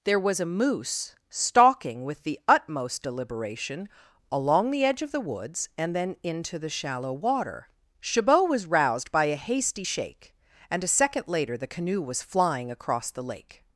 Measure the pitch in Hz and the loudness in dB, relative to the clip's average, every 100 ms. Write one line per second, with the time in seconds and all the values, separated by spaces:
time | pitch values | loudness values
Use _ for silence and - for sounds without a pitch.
0 | - 202 196 185 170 180 277 185 117 - | 2 2 2 0 -2 0 0 0 -4 -6
1 | - _ _ - - 247 247 262 - 117 | -8 _ _ -6 4 8 8 6 -8 -8
2 | 131 151 160 143 - 285 - 147 123 - | -8 -6 -6 -2 4 4 4 -6 -4 -6
3 | 139 123 120 117 107 110 - 143 202 - | -6 -6 -6 -6 -6 -6 -8 -10 -12 -18
4 | - _ _ 143 139 165 240 277 269 269 | -20 _ _ -2 4 4 4 2 0 0
5 | 294 294 190 101 113 170 - - 165 175 | -4 -4 -4 -8 -8 -8 -8 -6 -4 -2
6 | 185 - 175 165 165 165 156 - 147 127 | -4 -6 -6 -6 -6 -8 -6 -6 -6 -6
7 | 131 131 220 269 151 - - _ _ _ | -6 -4 -2 -2 -4 -10 -16 _ _ _
8 | - 240 220 320 370 262 170 160 139 120 | -2 0 4 4 4 0 2 4 4 2
9 | - 156 151 143 214 262 247 - 185 - | 0 2 2 -2 -2 -2 -2 -4 -6 -6
10 | 87 - - _ _ _ - 175 180 - | -6 -12 -20 _ _ _ -6 -4 0 2
11 | 277 277 - 170 127 120 131 - 175 196 | 2 0 -2 -2 -2 -4 -6 -4 -2 -2
12 | 135 127 - - 180 135 123 120 - 120 | -4 -6 -2 2 2 0 -4 -8 -2 -2
13 | - - 127 104 _ - _ | -2 -8 -8 -10 _ -20 _